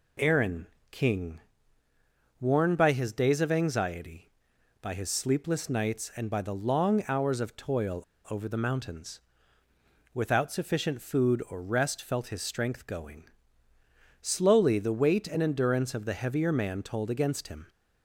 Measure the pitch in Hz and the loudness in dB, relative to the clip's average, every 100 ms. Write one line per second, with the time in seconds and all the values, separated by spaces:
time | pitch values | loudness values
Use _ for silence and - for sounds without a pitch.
0 | _ - 143 160 104 85 85 _ _ - | _ -2 2 4 2 -4 -10 _ _ 0
1 | 131 98 85 80 _ _ _ _ _ _ | 0 0 -4 -10 _ _ _ _ _ _
2 | _ _ _ _ 123 143 170 170 160 135 | _ _ _ _ 2 4 4 4 4 4
3 | 120 101 127 143 156 160 165 120 92 85 | -2 2 2 4 2 2 2 0 -2 -6
4 | 82 80 _ _ _ _ _ _ 101 92 | -12 -16 _ _ _ _ _ _ -8 -6
5 | 95 - 127 139 165 123 - 120 107 113 | -4 -4 0 0 0 -4 -2 -2 0 -2
6 | - - 110 107 98 98 110 139 185 214 | -8 -8 -4 -4 -4 -4 0 2 2 2
7 | - 135 139 127 113 - - 131 101 90 | 0 0 0 0 -4 -6 -2 -2 0 -4
8 | - _ - 107 107 113 117 131 - 82 | -10 _ -8 -6 -4 -2 -2 -2 -6 -12
9 | 87 - _ _ _ _ _ _ _ _ | -14 -18 _ _ _ _ _ _ _ _
10 | _ 123 113 117 147 - - 160 - 127 | _ -6 2 2 2 -6 -2 -2 -2 -6
11 | - 139 123 120 - 92 92 120 139 - | -2 2 4 2 -2 -10 -2 0 0 -4
12 | - 123 - 101 - - 120 123 - 90 | -4 -4 -4 -8 -6 -2 -2 -2 -8 -10
13 | 76 76 - _ _ _ _ _ _ _ | -10 -16 -20 _ _ _ _ _ _ _
14 | _ _ - - 185 226 165 107 110 113 | _ _ -6 2 6 8 6 4 0 2
15 | 143 202 - - 160 135 123 127 131 120 | 4 4 0 0 0 2 2 2 0 -4
16 | 107 95 127 147 165 147 98 95 - 113 | -4 -4 -2 0 0 0 0 -4 -6 -6
17 | 107 123 143 139 - 78 82 _ _ _ | -4 0 0 -2 -8 -14 -14 _ _ _